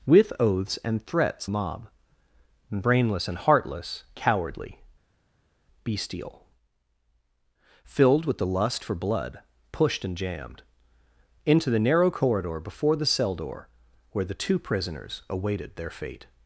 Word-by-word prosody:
With 215 +1 +8
oaths 100 -4 +1
and 110 -1 -2
threats 170 -1 0
mob, 100 -6 -4 0.8
brainless 105 -3 +2
and 90 - -5
heartless, - - +2
cowardly, - - -2 1.0
bestial, 105 -4 -6 1.4
filled 140 +3 +4
with 130 - 0
the - - -1
lust 95 +6 0
for 105 - -3
blood, 85 - -3 0.3
pushed - - +1
and 90 -2 -5
jammed 90 -4 -7 0.9
into 150 -4 +5
the 110 - +3
narrow 165 +10 +5
corridor 95 - 0
before 150 - 0
the 155 -2 -3
cell 95 -5 +3
door 80 -2 -10 0.4
where 95 - -2
the 100 - -7
two 190 -2 0
prisoners 90 - -5
awaited 100 +1 -4
their - - -7
fate. - - -11
105 Hz, 125 wpm, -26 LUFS, 95-130 Hz, 1.4 s, With